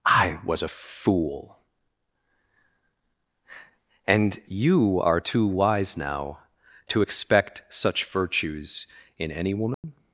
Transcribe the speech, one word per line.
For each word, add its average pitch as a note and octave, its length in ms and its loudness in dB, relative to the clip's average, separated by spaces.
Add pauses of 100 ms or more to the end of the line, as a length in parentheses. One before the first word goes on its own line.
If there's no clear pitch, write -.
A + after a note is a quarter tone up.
I E2 380 2
was E2 200 0
a D#2+ 40 -4
fool!" - 920 -4 (2500)
"And G#2 400 2
you G#2+ 540 2
are E2+ 180 4
too A2 300 0
wise G2 500 0
now, C#2+ 440 -6 (480)
to A2 120 0
expect - 680 2
such - 340 0
virtues D#2 840 -4 (300)
in E2 140 -6
any F2 220 -2
woman?" A2+ 400 -4 (200)